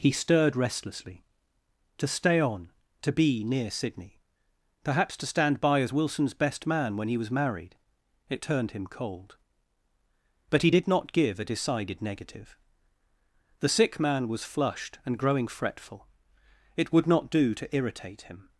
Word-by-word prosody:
He 140 - +6
stirred 155 0 +4
restlessly. 90 -7 -4 0.7
To 145 - 0
stay 170 +4 +3
on, 105 - -2 0.3
to - - +1
be 145 -7 +3
near 120 0 -2
Sidney, - - -7 0.6
perhaps - - +1
to 145 - -6
stand 145 -1 +2
by 145 -2 +4
as 125 0 -2
Wilson's 150 -1 0
best 145 -3 -2
man 150 -10 -1
when 110 +1 -3
he 120 +1 -1
was 115 -2 -5
married 120 - -2 0.5
it - - -6
turned 130 -8 -1
him 100 -3 -8
cold. 95 -3 -10 1.2
But 150 - +4
he 165 - +7
did 175 +1 +5
not 185 -2 +1
give 155 -8 +2
a 105 - -5
decided 110 -2 -3
negative. 100 -2 -10 1.0
The 145 - +2
sick 225 +7 +4
man 140 -5 0
was 115 -1 -5
flushed - - -3
and 125 -2 -3
growing 135 -3 +1
fretful; - - -8 0.7
it 165 0 -1
would 165 0 +6
not 165 -2 +3
do 140 -9 +3
to 145 +7 -6
irritate 105 -6 -5
him. 90 +2 -19
135 Hz, 160 wpm, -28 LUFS, 110-150 Hz, 1.2 s, he